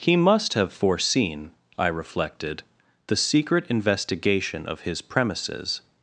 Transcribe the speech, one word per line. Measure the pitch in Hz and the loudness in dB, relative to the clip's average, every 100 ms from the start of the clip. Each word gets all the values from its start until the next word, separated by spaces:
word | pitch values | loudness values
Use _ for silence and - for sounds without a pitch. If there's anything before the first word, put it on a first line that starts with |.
He | - | 4
must | 175 175 220 - | 6 6 4 2
have | 113 95 | 0 0
foreseen, | - 98 85 - 139 95 76 78 _ _ - | 2 0 2 0 0 0 -4 -12 _ _ -2
I | |
reflected, | 87 82 80 87 78 _ 78 76 _ _ _ _ - | -2 -2 -6 -4 -4 _ -8 -8 _ _ _ _ -4
the | 107 | -2
secret | - 151 151 170 - | 2 0 2 -2 0
investigation | 120 104 98 - 90 101 98 - 82 | 0 2 0 -2 -2 0 0 -2 -6
of | 80 80 | -8 -8
his | 87 82 | -6 -6
premises. | - 135 117 82 - - - - _ _ | -2 0 0 -2 -8 -8 -8 -8 _ _